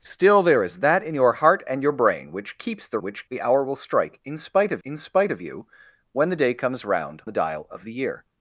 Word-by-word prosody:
Still 200 Hz, +2 st, +5 dB
there 175 Hz, -, +5 dB
is -, -, -7 dB
that 165 Hz, +5 st, +4 dB
in 160 Hz, -, -8 dB
your 130 Hz, -4 st, +4 dB
heart 160 Hz, +8 st, +4 dB
and 130 Hz, +1 st, -4 dB
your 145 Hz, -, +3 dB
brain 75 Hz, -, +1 dB
which 100 Hz, +3 st, -10 dB
keeps 230 Hz, -3 st, -8 dB
the -, -, -4 dB
which. 100 Hz, +2 st, -10 dB
The 125 Hz, -, -7 dB
hour 135 Hz, +1 st, +3 dB
will 135 Hz, +1 st, -4 dB
strike, 140 Hz, -, -2 dB
in 150 Hz, +3 st, -10 dB
spite 195 Hz, +5 st, +1 dB
of -, -, -5 dB
in 145 Hz, +3 st, -10 dB
spite 190 Hz, +6 st, +1 dB
of -, -, -6 dB
you, -, -, -12 dB, 0.5 s
when 155 Hz, +4 st, +2 dB
the 180 Hz, -, -1 dB
day 125 Hz, -6 st, +2 dB
comes 125 Hz, 0 st, -4 dB
round -, -, -3 dB
the -, -, -11 dB
dial 80 Hz, -1 st, -3 dB
of -, -, -16 dB
the 115 Hz, -, -12 dB
year. 130 Hz, +3 st, -6 dB
145 Hz, 250 wpm, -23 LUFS, 125-180 Hz, 0.5 s, Still